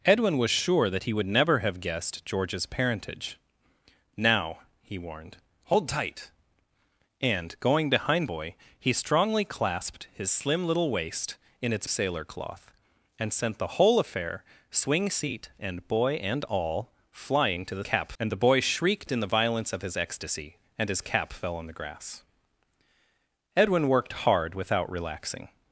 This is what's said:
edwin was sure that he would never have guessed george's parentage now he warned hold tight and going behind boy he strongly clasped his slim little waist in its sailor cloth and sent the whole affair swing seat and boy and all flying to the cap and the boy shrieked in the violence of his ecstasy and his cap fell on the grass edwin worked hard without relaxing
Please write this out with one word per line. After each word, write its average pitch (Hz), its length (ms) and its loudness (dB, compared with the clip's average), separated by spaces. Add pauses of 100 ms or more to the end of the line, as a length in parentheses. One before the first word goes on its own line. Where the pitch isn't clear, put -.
edwin 202 360 6
was 117 100 4
sure 156 400 4
that 92 140 -2
he 117 100 0
would 104 140 0
never 123 320 4
have 101 200 -2
guessed 85 460 -6
george's 95 400 -2
parentage - 720 -4 (800)
now 104 440 2 (200)
he - 160 -10
warned 82 400 -12 (280)
hold 180 220 2
tight - 440 -6 (920)
and 95 380 0
going 147 320 2
behind 147 380 2
boy 80 240 -6 (260)
he 123 140 2
strongly 208 500 2
clasped - 720 -4
his 98 160 -6
slim 170 380 -2
little 165 240 2
waist 82 460 -4 (220)
in 117 140 0
its 107 140 -4
sailor 87 400 -2
cloth - 480 -10 (460)
and 110 120 -2
sent - 280 -4
the - 180 -4
whole 220 220 6
affair 87 440 -4 (280)
swing 185 400 0
seat - 480 -6
and 90 280 -8
boy 123 280 2
and 113 300 -4
all 90 460 -2 (200)
flying 113 560 0
to - 80 -6
the 98 100 -6
cap - 400 -2
and 110 120 0
the 101 120 0
boy 131 160 8
shrieked - 520 0
in 123 80 0
the 104 140 0
violence 113 400 0
of 90 80 -6
his 92 160 -6
ecstasy 82 600 -6 (200)
and 107 120 -2
his 92 120 -2
cap - 320 -4
fell 87 220 -6
on 82 100 -8
the 80 140 -14
grass - 440 -12 (1300)
edwin 175 320 6
worked 131 240 4
hard 87 400 2
without 95 380 0
relaxing 82 580 -8 (220)